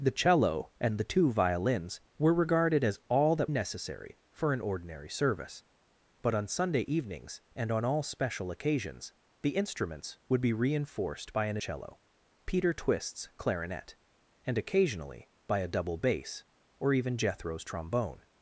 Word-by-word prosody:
The" 135 - +5
'cello" 175 +1 +4
and 115 -3 +1
the 110 - 0
two 170 - +4
violins 90 -1 +1 0.2
were 160 +2 +6
regarded 165 -3 +4
as 105 -4 +1
all 150 +6 +5
that 155 -1 0
necessary 135 -4 -4
for 155 -3 0
an 125 - -4
ordinary 85 -7 -6
service, - - -1 0.6
but 120 -2 +2
on 105 -1 -1
Sunday 175 - +1
evenings, 130 - -4
and 115 -1 -3
on 110 0 +1
all 145 +5 +2
special 120 -10 -3
occasions, 105 - -3 0.3
the 145 +4 0
instruments 115 - -3
would 130 -1 +4
be 120 -2 +3
reinforced 140 +6 -2
by 110 0 +1
an" 105 0 -3
'cello," - - -7 0.5
Peter 180 -2 +2
Twist's - - -2
clarinet, - - -4 0.5
and 125 -2 -2
occasionally 105 - 0 0.2
by 105 - +1
a 90 - -2
double 85 -1 -2
bass, - - -1 0.4
or 140 +1 +3
even 125 -2 0
Jethro's 90 -7 -2
trombone. 95 +7 -3
120 Hz, 150 wpm, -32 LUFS, 95-150 Hz, 0.6 s, were